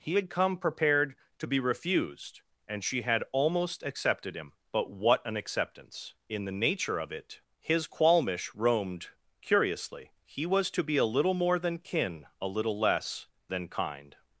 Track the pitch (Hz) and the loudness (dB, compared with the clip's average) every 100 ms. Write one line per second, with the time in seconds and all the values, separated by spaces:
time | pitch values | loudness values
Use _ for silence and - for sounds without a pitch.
0 | - 190 185 180 190 180 170 - 151 147 | 2 0 0 2 2 2 -2 2 4 4
1 | 143 - _ _ 120 135 127 120 170 180 | 2 -4 _ _ -2 0 0 -2 2 0
2 | 85 71 - - _ _ - 104 - 127 | 0 -6 -16 -18 _ _ -8 -6 -4 -4
3 | 117 113 - 135 151 175 175 - 143 - | 0 0 0 0 2 2 -2 -4 -8 -2
4 | 127 101 98 82 73 _ _ 113 - 98 | 0 0 -4 -8 -12 _ _ -2 -2 0
5 | 110 123 120 110 - - 90 - - - | 4 4 2 -4 -4 -2 -2 -6 -16 -14
6 | - _ _ 107 98 95 120 196 - 87 | -16 _ _ -6 -4 0 0 0 -4 -4
7 | 80 78 - - _ _ - 165 160 - | -4 -8 -12 -20 _ _ -2 -2 -2 2
8 | 160 175 113 90 - 95 117 117 95 90 | 4 4 2 -4 -6 0 2 2 0 -6
9 | - _ _ _ - - 107 82 - 73 | -12 _ _ _ 0 2 2 -2 -6 -12
10 | - _ _ - 170 190 190 - 151 147 | -14 _ _ -8 0 0 0 -2 0 2
11 | 113 123 175 185 175 180 170 170 - 170 | 2 4 2 2 2 2 0 -4 -4 -2
12 | 104 80 - _ 95 101 110 104 107 85 | -2 -4 -12 _ -2 0 0 2 4 2
13 | - - - _ _ 92 87 - 85 71 | 0 -10 -12 _ _ -4 -4 -2 -2 -4
14 | 71 - _ _ | -16 -20 _ _